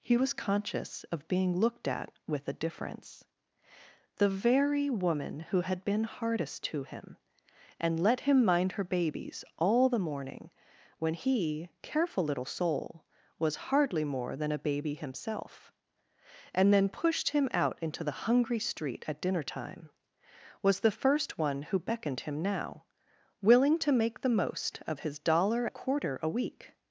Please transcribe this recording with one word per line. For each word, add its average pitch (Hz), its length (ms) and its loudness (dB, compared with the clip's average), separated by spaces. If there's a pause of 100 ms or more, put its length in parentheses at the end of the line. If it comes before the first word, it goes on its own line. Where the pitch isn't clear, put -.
He 240 160 2
was 254 160 0
conscious - 720 -4
of 160 220 -6
being 180 280 2
looked 226 320 0
at - 240 -4 (160)
with 147 200 -4
a 143 60 -4
difference; - 720 -8 (920)
the 202 140 4
very 277 600 2
woman 151 520 -2 (100)
who 180 100 2
had 180 240 -4
been 208 200 0
hardest 226 600 -6
to 143 180 -4
him - 340 -12 (640)
and 165 220 2
let 233 200 4
him 269 220 6
mind 185 300 4
her 202 100 -4
babies - 600 -2 (140)
all 240 320 4
the 240 100 0
morning 147 520 -6 (460)
when 160 160 0
he, 175 560 -2 (120)
careful 311 420 -2
little 139 220 -2
soul, - 600 -4 (340)
was 156 300 -2
hardly 269 340 2
more 135 320 -2
than 151 160 -2
a 151 80 -2
baby 143 340 -2
himself, - 800 -8 (840)
and 196 200 6
then 196 160 6
pushed - 400 0
him 285 220 2
out 151 300 2
into 160 220 -4
the 143 220 -4
hungry 240 340 2
street - 480 -4
at 151 140 -6
dinner 185 200 0
time, 127 480 -8 (720)
was 196 200 2
the 220 100 4
first 285 480 0
one 143 240 0
who 185 160 -2
beckoned 160 420 -4
him 147 200 -4
now, 160 420 -4 (580)
willing 262 380 6
to 294 120 2
make 226 300 0
the 254 80 0
most - 560 -2
of 156 140 -4
his 147 180 -6
dollar 202 480 2
a - 100 -6
quarter 254 460 -2
a 160 80 0
week. 208 440 -6 (180)